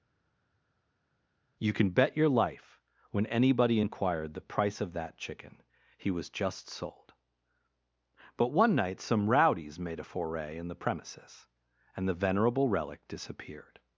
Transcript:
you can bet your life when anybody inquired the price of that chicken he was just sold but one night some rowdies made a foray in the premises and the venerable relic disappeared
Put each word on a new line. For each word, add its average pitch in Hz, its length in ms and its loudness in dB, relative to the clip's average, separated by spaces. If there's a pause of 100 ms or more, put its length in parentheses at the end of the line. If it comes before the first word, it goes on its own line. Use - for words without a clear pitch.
(1600)
you 107 140 0
can 98 180 4
bet 127 260 2
your 156 120 4
life 101 520 -2 (300)
when 104 160 0
anybody 120 540 4
inquired 85 560 -2
the - 80 -10
price 104 400 -2
of 90 100 -4
that 82 240 -8
chicken - 460 -14 (340)
he - 140 -2
was 87 180 -2
just - 400 -6
sold - 460 -12 (1200)
but 123 160 2
one 196 240 4
night 92 240 0
some 107 300 2
rowdies 98 500 2
made 85 180 -4
a 80 60 -10
foray 80 560 -6
in 85 100 -8
the 85 60 -8
premises - 720 -6 (500)
and 95 120 -2
the 92 60 0
venerable 107 560 0
relic 76 360 -4
disappeared - 760 -14 (180)